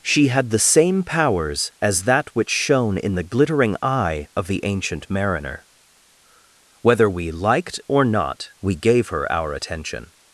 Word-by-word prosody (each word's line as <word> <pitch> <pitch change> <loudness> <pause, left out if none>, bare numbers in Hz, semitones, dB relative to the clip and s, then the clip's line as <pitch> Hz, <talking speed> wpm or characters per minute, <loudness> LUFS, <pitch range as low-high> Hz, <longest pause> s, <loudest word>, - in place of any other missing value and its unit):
She 145 -2 +4
had 135 -2 0
the 110 0 +1
same 180 - +5
powers 90 - -1
as 100 -3 +2
that 130 +6 +2
which 110 - -1
shone 125 -9 +1
in 100 -1 -3
the 90 - -3
"glittering 130 - +1
eye" 85 - -2
of - - -3
the 95 -2 -3
Ancient 95 -6 -4
Mariner. 95 -8 -4 1.1
Whether 115 -2 +5
we 85 -3 -6
liked 105 - -1
or 140 0 +3
not 110 -6 -2
we 95 0 -2
gave 115 +8 +2
her - - -4
our - - -2
attention. 80 -2 -9
105 Hz, 155 wpm, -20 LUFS, 90-135 Hz, 1.1 s, same